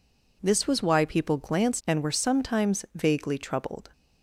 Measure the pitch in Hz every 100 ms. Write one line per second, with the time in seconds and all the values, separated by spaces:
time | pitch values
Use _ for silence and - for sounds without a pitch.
0 | _ _ _ _ 190 214 - 269 175 156
1 | 156 165 156 151 - 160 240 240 - 156
2 | 151 - 247 269 254 220 208 196 - 165
3 | 156 151 147 143 - 135 - - - _
4 | _ _